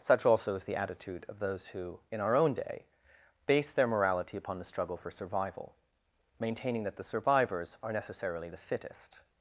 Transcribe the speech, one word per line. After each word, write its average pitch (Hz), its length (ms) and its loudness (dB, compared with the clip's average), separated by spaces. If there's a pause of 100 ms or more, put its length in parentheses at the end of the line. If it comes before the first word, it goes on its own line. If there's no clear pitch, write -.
Such 127 240 6
also 110 300 6
is 95 80 -6
the 104 120 -4
attitude 95 540 -6
of 104 80 -12
those 98 300 -4
who, 90 420 -8
in 107 120 -6
our 104 120 2
own 143 220 4
day, - 320 -6 (640)
base 143 260 4
their 131 140 4
morality 98 500 2
upon 95 220 -6
the 87 60 -8
struggle 90 300 -4
for 85 140 -10
survival, 95 640 -4 (680)
maintaining 117 440 -2
that 98 140 -4
the 95 60 -10
survivors 113 800 2
are 113 100 -6
necessarily 90 600 -4
the 90 60 -12
fittest. - 640 -8 (200)